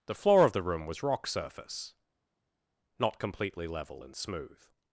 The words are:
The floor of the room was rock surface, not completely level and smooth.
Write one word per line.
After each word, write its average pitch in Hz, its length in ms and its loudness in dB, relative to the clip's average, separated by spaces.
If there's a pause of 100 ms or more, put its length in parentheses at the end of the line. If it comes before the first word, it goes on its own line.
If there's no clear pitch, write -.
The 110 80 -6
floor 196 300 8
of 117 80 2
the 98 100 0
room 82 240 -2
was 82 160 -6
rock 139 240 -2
surface, - 640 -8 (1040)
not 113 220 0
completely 92 480 -6
level 73 360 -8
and 67 140 -18
smooth. - 460 -10 (300)